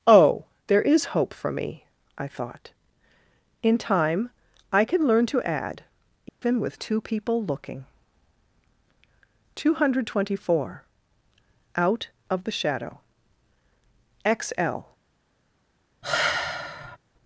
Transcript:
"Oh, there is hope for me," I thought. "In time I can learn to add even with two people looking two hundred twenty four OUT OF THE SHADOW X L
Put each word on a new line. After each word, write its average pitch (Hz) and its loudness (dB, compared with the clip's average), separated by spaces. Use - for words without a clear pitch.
"Oh, 190 8
there 202 4
is 294 2
hope - 0
for - -8
me," 147 -8
I 139 -6
thought. - -12
"In 226 2
time 185 0
I 196 4
can 320 0
learn 233 4
to - -2
add 127 -4
even 240 -4
with 131 -4
two 220 -2
people 226 -2
looking 135 -6
two 302 2
hundred 262 0
twenty 196 -2
four 131 -4
OUT 185 0
OF 185 -4
THE 214 -6
SHADOW - -6
X 220 -2
L 156 -4